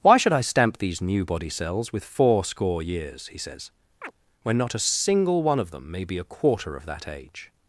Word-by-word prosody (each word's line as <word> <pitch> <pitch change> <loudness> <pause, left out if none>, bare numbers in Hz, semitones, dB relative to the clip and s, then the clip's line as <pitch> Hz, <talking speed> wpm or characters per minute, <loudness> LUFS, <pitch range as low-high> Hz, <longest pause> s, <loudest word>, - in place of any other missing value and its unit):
"Why - - +10
should 250 - +4
I 140 - +4
stamp 120 -1 +3
these 90 -4 -3
new 95 +1 -1
body 85 -2 -5
cells 90 +10 -4
with 105 - -4
four 120 -7 +4
score 90 -2 -2
years," 85 -1 -7
he - - -17
says, - - -10 0.7
"when 115 +1 0
not 125 -1 0
a 115 - -1
single 185 -4 +3
one 150 -3 +3
of 95 -8 -4
them 75 0 -15
may 95 +2 -7
be 90 0 -6
a 90 - -11
quarter - - 0
of - - -16
that - - -10
age?" 70 -4 -14
95 Hz, 220 wpm, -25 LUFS, 85-120 Hz, 0.7 s, Why